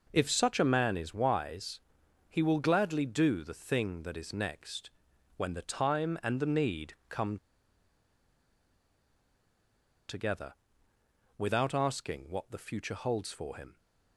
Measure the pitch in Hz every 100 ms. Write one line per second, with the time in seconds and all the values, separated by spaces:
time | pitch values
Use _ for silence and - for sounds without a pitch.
0 | _ 170 143 - 247 - 151 127 120 92
1 | 80 101 131 101 73 85 - - _ _
2 | _ _ _ - 160 156 151 170 165 156
3 | 139 110 160 95 78 78 - 131 104 85
4 | 82 82 82 101 98 73 - - - _
5 | _ _ _ - 90 87 - - 135 151
6 | 160 165 117 127 147 151 139 80 78 -
7 | _ - 104 104 _ _ _ _ _ _
8 | _ _ _ _ _ _ _ _ _ _
9 | _ _ _ _ _ _ _ _ _ _
10 | - 98 107 95 71 - _ _ _ _
11 | _ _ _ - 104 110 135 139 139 -
12 | - 73 73 92 - - - 110 - 101
13 | 127 113 92 - 76 - 69 - _ _
14 | _